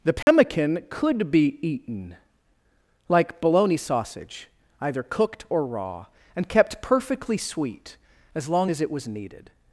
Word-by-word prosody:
The 165 Hz, -, +2 dB
pemmican 175 Hz, -, +4 dB
could 300 Hz, -8 st, -1 dB
be 295 Hz, -3 st, +3 dB
eaten, 110 Hz, -, -7 dB, 0.9 s
like 170 Hz, -1 st, +2 dB
bologna 170 Hz, +2 st, +4 dB
sausage, -, -, -6 dB, 0.3 s
either 135 Hz, -2 st, -4 dB
cooked 220 Hz, -, -2 dB
or 160 Hz, -4 st, 0 dB
raw, 95 Hz, -8 st, -8 dB, 0.3 s
and 180 Hz, +1 st, -4 dB
kept 215 Hz, -2 st, +3 dB
perfectly 255 Hz, -3 st, 0 dB
sweet 145 Hz, -, -7 dB, 0.4 s
as 155 Hz, -1 st, -6 dB
long 180 Hz, +1 st, +2 dB
as 160 Hz, -2 st, -3 dB
it 150 Hz, -, -1 dB
was 140 Hz, -5 st, -7 dB
needed. 105 Hz, -3 st, -12 dB
165 Hz, 135 wpm, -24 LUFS, 135-215 Hz, 0.9 s, pemmican